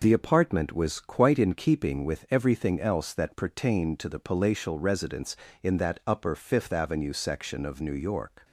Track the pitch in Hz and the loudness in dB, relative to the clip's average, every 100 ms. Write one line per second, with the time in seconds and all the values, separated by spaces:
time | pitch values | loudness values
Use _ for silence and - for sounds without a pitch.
0 | 110 113 - 160 165 87 73 82 80 - | 6 4 4 2 4 0 -2 -2 -2 -2
1 | - - 127 139 95 90 - 151 80 69 | -8 4 4 6 2 2 2 2 2 -2
2 | 71 78 - 131 127 113 104 87 107 85 | -2 -4 0 2 2 2 0 0 0 -2
3 | - - 80 - 92 - 131 101 80 80 | -2 -4 -4 -4 -6 -2 0 2 0 -2
4 | 82 76 - 90 101 107 - 78 92 98 | -6 -8 -4 0 2 0 -4 -2 -2 -2
5 | 80 - - - - - 92 92 87 82 | -4 -8 -8 -12 -18 -6 0 2 0 -2
6 | - 107 - 76 - 123 - 82 78 80 | -2 -2 -2 -4 -2 -2 0 -2 -2 -2
7 | 73 71 - 73 - - 71 67 78 71 | -4 -4 -4 -6 -6 -6 -6 -6 -6 -4
8 | 87 95 52 - _ | -4 -4 -6 -16 _